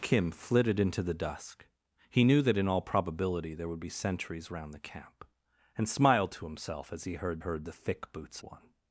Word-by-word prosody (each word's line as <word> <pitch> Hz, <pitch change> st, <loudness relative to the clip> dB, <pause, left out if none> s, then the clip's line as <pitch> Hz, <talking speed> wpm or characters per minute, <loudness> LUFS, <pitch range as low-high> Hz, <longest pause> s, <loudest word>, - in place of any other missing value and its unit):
Kim 95 Hz, -10 st, +2 dB
flitted 110 Hz, +6 st, +2 dB
into 95 Hz, -1 st, +2 dB
the 90 Hz, -2 st, -2 dB
dusk. 80 Hz, -, -8 dB, 0.4 s
He 125 Hz, -, +5 dB
knew 140 Hz, +4 st, +8 dB
that 115 Hz, -6 st, +3 dB
in 95 Hz, 0 st, +2 dB
all 95 Hz, -1 st, +2 dB
probability 85 Hz, -2 st, -1 dB
there 85 Hz, +1 st, -7 dB
would 85 Hz, -1 st, -7 dB
be 85 Hz, -, -9 dB
sentries 90 Hz, -4 st, -5 dB
round 80 Hz, -3 st, -10 dB
the 75 Hz, -, -17 dB
camp, -, -, -15 dB, 0.5 s
and 110 Hz, -, 0 dB
smiled 130 Hz, -9 st, +5 dB
to -, -, -10 dB
himself 80 Hz, -1 st, -9 dB
as -, -, -8 dB
he 90 Hz, -2 st, -6 dB
heard 85 Hz, -4 st, -5 dB
heard 80 Hz, -2 st, -6 dB
the 85 Hz, -, -10 dB
thick 80 Hz, -, -6 dB
boots -, -, -11 dB
one. -, -, -19 dB
90 Hz, 200 wpm, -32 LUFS, 80-100 Hz, 0.5 s, knew